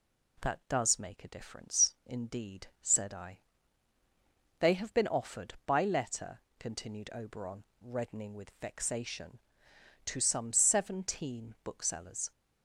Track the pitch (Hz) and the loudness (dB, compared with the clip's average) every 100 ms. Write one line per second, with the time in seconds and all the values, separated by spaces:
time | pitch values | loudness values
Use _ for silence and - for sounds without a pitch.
0 | _ _ _ _ 135 98 _ 131 113 - | _ _ _ _ -4 -4 _ 2 4 2
1 | 95 - - 92 - - - - - _ | 0 -10 -12 -12 -12 -16 -2 4 4 _
2 | - 123 117 127 104 95 - _ - - | -6 -4 -2 -4 -6 -10 -16 _ 2 4
3 | 101 95 90 92 _ _ _ _ _ _ | 4 -6 -10 -14 _ _ _ _ _ _
4 | _ _ _ _ _ _ 165 180 220 240 | _ _ _ _ _ _ 4 4 2 2
5 | 208 143 - - 90 - - 139 202 165 | 2 0 -2 -10 -10 -8 2 4 4 2
6 | 117 - 92 - _ _ 120 110 113 107 | 0 -6 -8 -12 _ _ -6 -6 -8 -8
7 | 104 117 110 110 92 101 - _ 120 123 | -8 -8 -8 -8 -8 -8 -14 _ -6 -4
8 | 117 110 104 104 98 _ 117 - - 120 | -4 -6 -8 -10 -14 _ -10 -4 -2 -2
9 | 123 - 82 - _ _ - - - _ | -4 -8 -10 -16 _ _ -20 -20 -20 _
10 | - - - 127 113 - - 208 190 190 | -6 2 2 2 2 6 8 6 2 -4
11 | 185 - 143 120 113 110 - - - 82 | -4 -4 -4 -6 -10 -10 -10 -4 -4 -4
12 | 87 95 - _ _ _ | -10 -6 -6 _ _ _